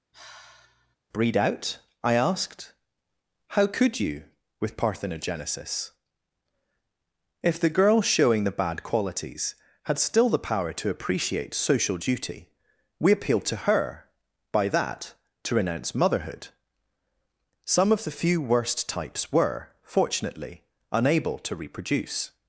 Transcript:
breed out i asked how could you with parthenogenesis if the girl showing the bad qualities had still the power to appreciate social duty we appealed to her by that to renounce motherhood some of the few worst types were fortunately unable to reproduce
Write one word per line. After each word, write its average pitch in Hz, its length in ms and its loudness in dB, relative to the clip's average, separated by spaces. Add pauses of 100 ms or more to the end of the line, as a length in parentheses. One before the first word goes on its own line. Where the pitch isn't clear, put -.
(1120)
breed 110 240 0
out - 440 0 (240)
i 120 100 2
asked 147 600 -2 (760)
how 202 180 2
could 240 320 2
you 76 300 -4 (320)
with 107 160 -4
parthenogenesis 87 1120 -4 (1500)
if 170 160 2
the 165 100 4
girl 202 320 4
showing 117 440 4
the 98 80 0
bad 85 320 -2
qualities 90 720 -4 (280)
had 147 140 -2
still 233 320 2
the 165 160 0
power 92 280 -2
to - 160 -2
appreciate 87 640 -4
social 123 440 0
duty - 540 -4 (500)
we 185 140 6
appealed 131 320 0
to - 220 -4
her 87 420 0 (420)
by 101 160 4
that 98 460 -2 (300)
to 120 120 0
renounce 90 380 0
motherhood 127 540 -2 (1160)
some 196 260 4
of 220 120 2
the 147 80 -4
few 170 300 0
worst 120 460 0
types - 460 -6
were 101 400 0 (100)
fortunately - 800 -2 (280)
unable 120 480 2
to - 160 -6
reproduce - 760 -4 (180)